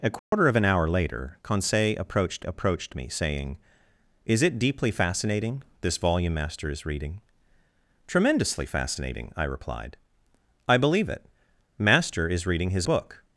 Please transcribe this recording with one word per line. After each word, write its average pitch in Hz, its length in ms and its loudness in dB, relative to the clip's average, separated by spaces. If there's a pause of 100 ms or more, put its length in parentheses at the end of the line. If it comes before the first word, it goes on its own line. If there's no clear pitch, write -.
A 120 60 0
quarter 208 380 0
of 120 80 4
an 110 100 6
hour 92 220 4
later, 78 560 -2
Conseil 107 560 0
approached - 480 -2
approached - 500 -2
me, 65 120 -6
saying: 69 500 -4 (680)
"Is 113 160 4
it 165 160 2
deeply 127 320 0
fascinating, 104 720 -2 (200)
this 87 140 0
volume 87 380 2
master 76 340 -6
is 73 160 -6
reading?" 76 360 -6 (880)
"Tremendously 214 580 2
fascinating," 65 680 -6
I 80 80 -2
replied. 60 520 -8 (720)
"I 123 100 6
believe 156 320 2
it. - 160 -6 (540)
Master 104 500 4
is 87 200 0
reading 87 220 0
his 92 180 0
book!" - 420 -2 (120)